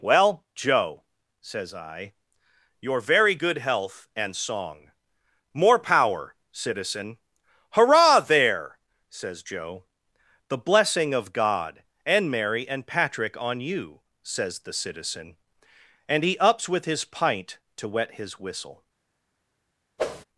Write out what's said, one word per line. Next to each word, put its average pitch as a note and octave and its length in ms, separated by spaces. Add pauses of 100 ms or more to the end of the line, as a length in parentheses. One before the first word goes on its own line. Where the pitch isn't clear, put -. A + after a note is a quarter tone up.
Well, F3+ 440 (100)
Joe, G2+ 480 (380)
says G2 340
I, E2+ 380 (680)
your B2+ 200
very F#3 340
good E3 240
health A#2 580
and G2+ 180
song. D#2+ 560 (600)
More G#3 260
power, A2+ 580 (140)
citizen. G#2 680 (540)
Hurrah, C#4+ 480
there, A#2 580 (320)
says F2+ 320
Joe. F2+ 420 (640)
The C#3 80
blessing E3 560
of A#2+ 220
God G2+ 480 (240)
and F3+ 240
Mary A2+ 380
and C3+ 180
Patrick C#3 560
on A#2+ 180
you, B2 400 (220)
says F#2+ 380
the F2+ 140
citizen. E2+ 600 (680)
And D3+ 160
he F3+ 160
ups A3 300
with E3 160
his D#3+ 220
pint A2+ 520 (180)
to A2+ 120
wet G#2+ 280
his G2+ 220
whistle. F2+ 460 (1500)